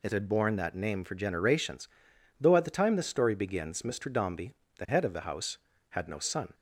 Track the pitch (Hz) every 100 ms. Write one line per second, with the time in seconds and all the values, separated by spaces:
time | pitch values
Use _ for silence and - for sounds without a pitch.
0 | 104 104 101 107 107 104 85 92 107 98
1 | 90 92 104 87 104 156 - 65 - _
2 | _ _ _ _ 147 175 165 - 208 202
3 | - - 117 101 98 92 78 87 117 -
4 | - 123 95 85 92 - _ - 98 151
5 | 120 82 82 73 - - _ _ _ -
6 | 82 76 - 160 90 -